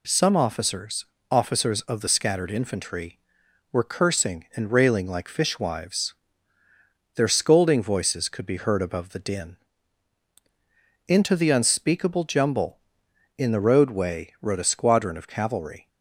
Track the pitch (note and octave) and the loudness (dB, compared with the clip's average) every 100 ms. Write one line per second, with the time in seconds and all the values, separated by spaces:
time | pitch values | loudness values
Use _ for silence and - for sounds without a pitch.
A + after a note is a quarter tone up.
0 | - - F#3 G3 A#2+ - A2 F#2+ G#2 - | -2 2 4 4 2 0 -4 -6 -10 -12
1 | - _ _ B2+ - B2 A#2+ G#2 - A2+ | -12 _ _ 0 2 -2 -2 -4 -6 -6
2 | G#2 - G#2+ F#2+ F#2 G#2 B2 G2 - F2+ | -2 -2 0 -4 -4 -6 -6 -8 -8 -10
3 | E2+ _ _ _ _ _ _ B2+ - - | -10 _ _ _ _ _ _ -2 -2 0
4 | F3 - G#2 E2+ - - G#2 B2 C3 G#2+ | 0 2 -2 -4 -10 -8 2 4 4 2
5 | F#2 F2+ - - D3+ - F#2 D#2+ E2 - | -2 -6 -6 -4 -2 -2 -6 -6 -8 -8
6 | - _ _ _ _ _ _ _ _ _ | -8 _ _ _ _ _ _ _ _ _
7 | _ - A2 - - E3 E3 C#3 G#2+ G2 | _ -2 0 0 6 6 6 2 0 -2
8 | - E2+ - - F#2+ F#2 - G2+ F2+ F#2 | -2 -4 -8 -8 -8 -6 -2 -2 -2 -6
9 | F2 F#2 - G2 E2 F2+ _ _ _ _ | -8 -10 -8 -8 -10 -18 _ _ _ _
10 | _ _ _ _ _ _ _ _ _ _ | _ _ _ _ _ _ _ _ _ _
11 | - F#3 G3 F3+ E3 C3 A#2 - - F3 | 0 2 2 2 4 4 2 0 0 0
12 | F#3 F3 D#3+ D3 C#3+ B2+ E2 _ _ _ | -2 -4 -2 0 0 0 -4 _ _ _
13 | _ _ _ - B2+ A2 G#2+ C3+ C#3 G2 | _ _ _ -4 -2 0 4 6 4 2
14 | F2+ E2 E2+ _ G#2 F#2 F2 - A#2+ A#2 | -2 -4 -10 _ -4 -2 -2 0 4 4
15 | G2+ E2 - - G#2+ A2 D2+ - _ _ | 2 -8 -10 -4 -4 -4 -8 -14 _ _